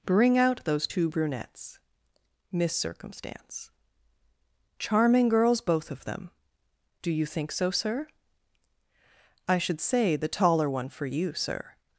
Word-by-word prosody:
Bring 235 +7 +5
out 255 0 +3
those 150 -2 0
two 170 -4 0
brunettes, 155 -7 -5 0.7
Miss 170 -2 0
Circumstance. 85 - -7 1.1
Charming 235 +3 +4
girls 230 +1 +4
both 165 -7 -1
of - - -10
them, 185 -2 -8 0.7
do 170 - -3
you 155 -1 0
think 155 0 -5
so, 180 0 -1
sir? 230 +10 -2 1.4
I 185 - +4
should 175 -2 -2
say 215 -6 +2
the 155 - -3
taller 165 -4 +3
one 130 -1 -4
for 145 - -8
you, 150 +5 -3
sir. - - -5
175 Hz, 130 wpm, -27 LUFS, 155-225 Hz, 1.4 s, Bring